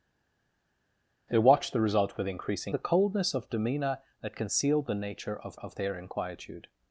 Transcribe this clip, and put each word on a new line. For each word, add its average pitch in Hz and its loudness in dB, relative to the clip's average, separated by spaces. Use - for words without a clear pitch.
They 117 4
watched 123 6
the 117 2
result 104 2
with 98 -2
increasing 95 -4
a - -2
coldness 190 0
of 123 -4
demeanour 131 -2
that 107 -8
concealed 143 0
the 110 -2
nature 101 -4
of - -12
of - -12
their 98 -2
inquietude. 90 -8